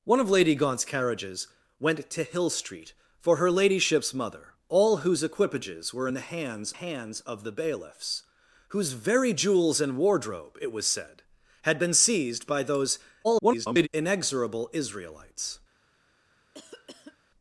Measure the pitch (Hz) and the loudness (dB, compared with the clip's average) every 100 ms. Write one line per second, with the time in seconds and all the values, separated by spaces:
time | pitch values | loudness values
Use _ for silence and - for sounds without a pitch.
0 | - 247 214 190 165 139 143 123 - 139 | 4 2 4 4 6 4 2 0 -4 -2
1 | 123 110 98 92 - _ _ _ 151 156 | -2 -2 -6 -10 -12 _ _ _ -2 -2
2 | 135 - 156 175 170 - - 90 80 - | -6 -6 -4 -2 -2 -2 -8 -14 -16 -20
3 | _ _ 170 151 180 180 196 190 - 151 | _ _ 2 4 4 4 4 4 4 2
4 | - 131 110 78 - _ _ 175 220 190 | 0 -4 -6 -8 -20 _ _ 4 6 4
5 | 170 160 156 - 196 131 101 82 82 120 | 2 2 0 0 0 0 -8 -10 -10 -4
6 | 131 131 - 170 139 110 107 - 175 143 | -4 -4 -8 -8 -8 -8 -10 -10 -10 -8
7 | 110 110 - 110 110 101 160 117 78 - | -10 -12 -12 -10 -8 -4 -4 -4 -8 -12
8 | - - _ _ _ _ _ 202 170 127 | -8 -8 _ _ _ _ _ -4 -4 -4
9 | 135 247 254 170 196 190 165 139 143 127 | 0 2 2 0 2 4 4 2 -2 2
10 | 190 185 110 90 76 - 143 110 - - | 2 2 -2 -10 -12 -10 -8 -4 -2 -2
11 | 78 - _ _ _ _ 156 156 175 165 | -6 -18 _ _ _ _ -2 0 2 4
12 | 220 214 127 117 - 143 135 143 135 - | 4 2 -2 -6 -4 -4 0 0 0 -4
13 | - _ 226 226 214 247 - 240 160 156 | -10 _ 0 4 4 2 2 2 2 0
14 | 165 202 143 135 117 113 120 165 123 98 | 0 -2 -2 -2 -2 -4 -4 -4 -6 -8
15 | 85 76 - - - - _ _ _ _ | -12 -16 -18 -10 -10 -12 _ _ _ _
16 | _ _ _ _ _ - - 466 - - | _ _ _ _ _ -20 -20 -20 -20 -20
17 | 302 _ _ _ | -20 _ _ _